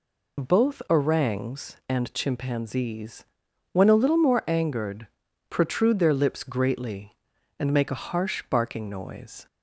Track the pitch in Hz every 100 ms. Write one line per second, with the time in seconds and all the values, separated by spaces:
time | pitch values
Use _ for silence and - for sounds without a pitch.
0 | _ _ _ - 131 185 269 - - 165
1 | 139 160 131 104 110 139 - - - 127
2 | 123 - 143 127 131 117 113 131 120 110
3 | 110 - _ _ _ _ _ 175 208 214
4 | 269 330 302 247 - 165 160 123 104 101
5 | 110 _ _ _ _ - 165 - 226 202
6 | 165 139 139 - - 123 131 131 123 98
7 | 104 _ _ _ _ _ 143 143 143 139
8 | - 170 190 - - 127 117 113 104 98
9 | 98 95 113 - - _